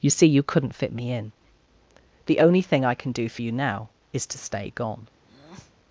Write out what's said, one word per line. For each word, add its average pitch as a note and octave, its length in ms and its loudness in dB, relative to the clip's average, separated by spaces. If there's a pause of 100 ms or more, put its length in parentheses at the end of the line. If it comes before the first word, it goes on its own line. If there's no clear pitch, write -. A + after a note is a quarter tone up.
You C#3+ 80 2
see E3 180 6
you C#3 160 6
couldn't C#3 320 -2
fit - 200 -6
me B2 180 -6
in. G#2+ 200 -8 (920)
The - 160 2
only F3+ 220 6
thing C3+ 220 0
I B2 100 2
can - 180 -6
do A#2 160 -2
for - 140 -10
you A#2 100 -4
now A2+ 380 -4 (240)
is B2 140 -4
to - 120 -14
stay G2+ 380 -10
gone. A2 320 -8 (840)